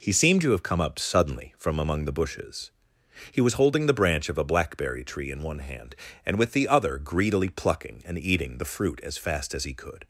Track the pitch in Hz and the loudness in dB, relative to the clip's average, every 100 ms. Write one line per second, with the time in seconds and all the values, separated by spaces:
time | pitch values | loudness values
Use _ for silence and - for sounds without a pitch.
0 | - 101 165 190 160 98 - 85 76 - | 2 4 6 4 4 2 2 0 0 -2
1 | - 92 76 62 - _ 85 78 78 76 | 2 2 2 -2 -10 _ -2 0 0 0
2 | 71 69 80 - - - - _ _ _ | -2 -2 -2 -4 -12 -14 -16 _ _ _
3 | _ - - - 123 123 139 156 151 127 | _ -20 -6 2 2 6 4 4 2 4
4 | 92 78 - 80 71 85 82 - 69 62 | 4 4 0 -2 2 2 0 -4 -6 -6
5 | 64 - 69 69 78 73 67 64 58 - | -8 -8 -8 -6 -6 -8 -10 -14 -14 -18
6 | - - - 101 117 139 139 143 71 67 | -20 -10 -2 0 2 2 4 4 2 -4
7 | 73 85 107 98 95 - 92 82 - 57 | -2 0 2 2 0 0 0 0 -6 -14
8 | 90 87 90 90 65 62 - - 98 - | -8 -6 0 0 0 -6 -8 -2 -2 -2
9 | 65 - 87 73 - - 71 65 - - | -10 -6 -4 -4 -4 -6 -6 -8 -12 -14